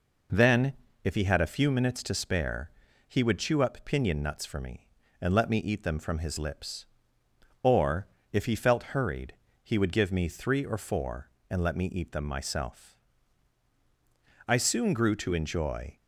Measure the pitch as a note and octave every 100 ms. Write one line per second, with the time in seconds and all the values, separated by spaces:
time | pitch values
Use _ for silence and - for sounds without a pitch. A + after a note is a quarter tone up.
0 | _ _ _ F#2 A#2+ A#2+ C3+ - - _
1 | F#2+ A2 F#2+ F2+ E2 - C#3+ B2+ B2+ B2
2 | - G2 - F2+ C2+ A#1 C2+ - _ _
3 | _ C3+ A#2 F#2+ - D#3 B2 - - D3
4 | A#2 D2+ D2 D2+ - D2 B1+ A#1 _ _
5 | _ _ F2 F#2+ - A2 G2 G#2 F2 D2+
6 | - D#2 D#2+ - D2+ - - - - _
7 | _ _ _ _ _ _ B2+ A#2 C#2+ E2
8 | - _ _ G#2 - A2+ B2+ A#2+ - C#3
9 | A#2 C2 C2+ - _ _ - A2 F#2+ G#2+
10 | F#2+ F#2 E2+ - - C#3 C#3 G#2+ - F#2
11 | C2 A#1+ - _ _ F#2+ F2 D#2 F#2 F2+
12 | D#2 D2+ D2 C#2 - D#2+ B1 - - _
13 | _ _ _ _ _ _ _ _ _ _
14 | _ _ _ _ - B2 - A3+ A3+ A#2+
15 | A#2 G#2 - E2+ D#2 F2 D2 A#1+ A#1+ -